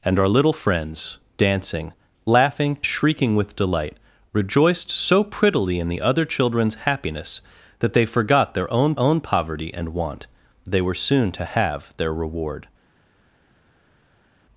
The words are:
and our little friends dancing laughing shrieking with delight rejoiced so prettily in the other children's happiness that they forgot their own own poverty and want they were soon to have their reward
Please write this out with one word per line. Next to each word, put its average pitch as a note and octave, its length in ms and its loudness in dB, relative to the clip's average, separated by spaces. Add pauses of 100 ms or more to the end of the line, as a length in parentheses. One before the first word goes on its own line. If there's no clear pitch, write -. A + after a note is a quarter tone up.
and F#2 140 2
our F#2+ 100 4
little C#3+ 260 4
friends D#2+ 640 -4 (180)
dancing F#2+ 560 0 (320)
laughing C#3 580 2
shrieking C#3+ 520 0
with G#2 200 -2
delight F2 400 -2 (360)
rejoiced C#3+ 580 2
so - 340 2
prettily B2+ 540 0
in E2+ 100 -2
the F2 120 -2
other C3+ 240 0
children's A#2 520 0
happiness D#2+ 640 -4 (400)
that A#2 120 0
they A#2 140 4
forgot A#2+ 480 2
their F2+ 180 -2
own C#3 260 2
own D3+ 200 2
poverty D#2+ 560 -2
and E2 140 -6
want D#2+ 380 -6 (380)
they F#2 160 0
were F2+ 140 0
soon B2+ 380 0
to F2 120 -6
have E2 520 -4
their D#2+ 160 -2
reward D#2+ 560 -6 (1900)